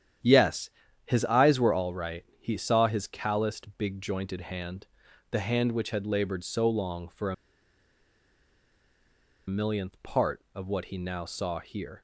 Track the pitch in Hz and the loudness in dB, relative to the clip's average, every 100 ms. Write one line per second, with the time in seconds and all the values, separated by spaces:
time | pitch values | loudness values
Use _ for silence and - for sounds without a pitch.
0 | _ _ 120 131 92 - - _ _ _ | _ _ 6 8 6 -2 -12 _ _ _
1 | - 120 113 120 147 131 117 87 90 90 | 0 0 4 6 6 6 4 2 -2 -4
2 | 82 85 _ _ - 104 - 113 113 110 | -6 -8 _ _ -6 -6 2 4 4 0
3 | - - 107 107 110 - - - 104 98 | -6 -6 -2 0 -2 -4 -18 -4 -4 -4
4 | 95 95 95 92 90 92 87 95 - _ | -6 -4 -4 -8 -8 -8 -8 -10 -14 _
5 | _ - _ 110 98 120 123 113 107 107 | _ -20 _ -4 0 0 2 0 -2 -4
6 | 101 104 95 92 - - 117 110 92 87 | 0 0 0 -4 -6 0 2 2 -2 -6
7 | 85 _ 101 92 _ _ _ _ _ _ | -10 _ -6 -6 _ _ _ _ _ _
8 | _ _ _ _ _ _ _ _ _ _ | _ _ _ _ _ _ _ _ _ _
9 | _ _ _ _ - 98 107 107 95 _ | _ _ _ _ -6 -2 -2 -2 -4 _
10 | - 135 90 71 _ 95 95 98 - 95 | -4 0 0 -2 _ -12 -4 -4 -4 -8
11 | 90 90 85 - 92 82 - 104 87 - | -6 -6 -8 -6 -4 -6 -8 -10 -10 -10